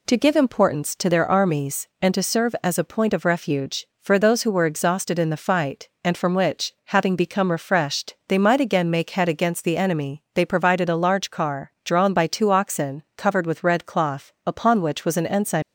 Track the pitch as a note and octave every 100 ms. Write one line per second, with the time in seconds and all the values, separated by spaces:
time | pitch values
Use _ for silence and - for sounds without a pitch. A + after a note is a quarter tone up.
0 | - A#3+ D4 D4+ C4 - G3 D3 D3 -
1 | F#3 E3+ - F#3+ F#3+ D3 C#3 - - _
2 | F#3 F#3+ F#3 A3+ A#3 - F3+ F3 E3 -
3 | A3 F#3+ F3 E3+ - C#3+ C3+ - - _
4 | - G3+ G#3+ A#3 A#3 F#3+ E3 D#3 F3 F#3
5 | - F3 D#3+ D3+ - F#3 C#3 - - _
6 | F3 F3 F#3 F3+ F3 - - _ - G3
7 | F#3+ F3 F3 G#3+ F#3+ E3 - F#3 C#3+ -
8 | - - - F#3+ G3+ C#4 B3 F#3 E3+ E3
9 | E3 - F3 D#3 F3 E3 F3 E3 F#3+ D#3+
10 | C#3 C#3+ _ - F3 F3+ F3+ F3+ E3+ E3
11 | F3 F#3+ - - D#3 C#3 D3+ _ - F3
12 | G3 F3 E3 - G#3+ F#3+ G3 - C#3+ C#3+
13 | _ - G#3 G3 D#3+ D#3+ F3 F3 - F#3
14 | D3+ C#3 - _ - - A3+ A#3 E3 D3
15 | F3 E3 E3 G3+ G#3 E3 -